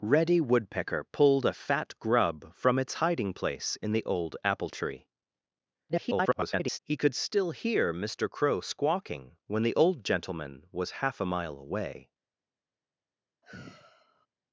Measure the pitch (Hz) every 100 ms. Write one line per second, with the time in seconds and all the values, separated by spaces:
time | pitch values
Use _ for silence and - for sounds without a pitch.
0 | 104 147 165 175 127 120 107 92 87 80
1 | - - 143 139 120 - - 143 - -
2 | 110 120 90 82 90 - 127 127 131 -
3 | 165 156 101 90 87 71 - - 107 110
4 | - 92 82 - 101 98 82 - 78 67
5 | _ _ _ _ _ _ _ _ _ 165
6 | - 196 190 - - 98 143 - - 151
7 | 147 - - 208 180 143 226 214 92 85
8 | 104 - 107 - 147 98 - - 143 185
9 | - 71 65 _ - 107 117 - 165 156
10 | 98 92 92 85 73 69 80 87 90 -
11 | 135 - 95 90 85 69 69 98 82 65
12 | 65 _ _ _ _ _ _ _ _ _
13 | _ _ _ _ _ - - - - _
14 | _ _ _ _ _